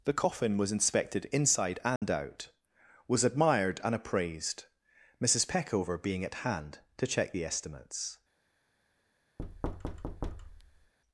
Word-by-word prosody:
The 145 Hz, -, +1 dB
coffin 120 Hz, -, +1 dB
was 100 Hz, 0 st, +1 dB
inspected 105 Hz, -, +2 dB
inside 140 Hz, -10 st, +4 dB
and 125 Hz, +2 st, -1 dB
out, -, -, -4 dB, 0.6 s
was 125 Hz, -1 st, +4 dB
admired 125 Hz, -, +4 dB
and 115 Hz, +2 st, 0 dB
appraised, 85 Hz, -8 st, -2 dB, 0.5 s
Missus 120 Hz, -1 st, +6 dB
Peckover 100 Hz, -, -1 dB
being 95 Hz, -2 st, -2 dB
at -, -, -6 dB
hand 75 Hz, -1 st, -4 dB, 0.2 s
to -, -, -1 dB
check -, -, 0 dB
the -, -, -3 dB
estimates. 70 Hz, -5 st, -5 dB
110 Hz, 110 wpm, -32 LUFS, 90-125 Hz, 0.6 s, Missus